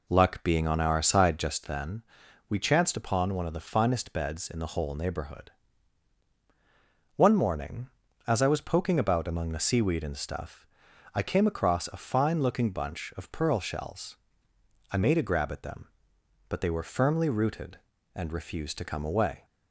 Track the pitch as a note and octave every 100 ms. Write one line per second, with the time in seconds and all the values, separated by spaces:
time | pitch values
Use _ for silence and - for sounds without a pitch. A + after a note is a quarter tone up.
0 | _ F2+ F2+ - - D#2+ D#2+ D#2+ D#2+ D#2+
1 | - G2 F2+ D#2 D2+ - - C#2+ D2 G#2+
2 | _ - - - _ G2+ - D3+ F3 -
3 | - F#2+ F#2 F#2+ E2+ D#2+ - A2 A#2+ B2
4 | - E2+ D2 D#2 - D#2+ D#2+ - D2+ C#2+
5 | F2 E2+ C#2+ C#2 - _ _ _ _ _
6 | _ _ _ _ _ _ _ _ _ _
7 | _ - F#3 G#3+ G#2+ D#2 C#2 G#2 B2+ _
8 | _ _ - A2+ C3+ D3+ - E3+ F#3 E3+
9 | A2 E2+ D#2+ E2+ E2 D#2+ - A#2+ G2+ E2
10 | D2+ C#2+ - C#2+ - - _ _ _ -
11 | - G#2 - F#3 G#3+ - F#2+ E2+ - -
12 | - B2+ D3 E3 C3 - A#2 F#2 C#2+ E2
13 | - - - - D#3+ A2 - - - -
14 | - - _ _ _ _ _ _ _ G2
15 | G#2 E3 A2+ E2+ D2 D2+ - - - _
16 | _ _ _ _ _ F#2+ F2+ E2 E2 -
17 | C3+ D#3+ D#3+ G#2+ A2 - - F2 _ _
18 | _ - E2 D#2+ - E2+ D2 - F2 D2+
19 | D2+ F#2+ F#2+ - _ _ _